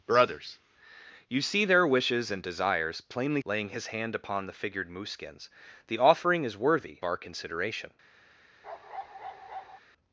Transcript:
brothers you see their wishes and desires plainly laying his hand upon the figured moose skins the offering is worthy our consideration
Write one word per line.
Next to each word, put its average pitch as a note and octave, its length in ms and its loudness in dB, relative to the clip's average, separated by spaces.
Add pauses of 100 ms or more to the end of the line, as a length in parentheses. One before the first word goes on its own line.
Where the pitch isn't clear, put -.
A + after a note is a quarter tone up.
brothers A2 520 4 (720)
you B2+ 120 0
see G#3 240 0
their F3+ 220 6
wishes B2+ 440 2
and F#2+ 120 -4
desires F2 580 0
plainly C#3+ 440 -2
laying G#2 260 -4
his F2+ 160 -8
hand A2 280 -6
upon G2 320 -4
the F#2 60 -10
figured G2 360 -6
moose F#2 240 -10
skins D#2 360 -14 (380)
the A2+ 120 -4
offering E3 460 4
is G#2 120 -4
worthy A#2 480 0
our F2 140 -2
consideration F2 720 -6 (2250)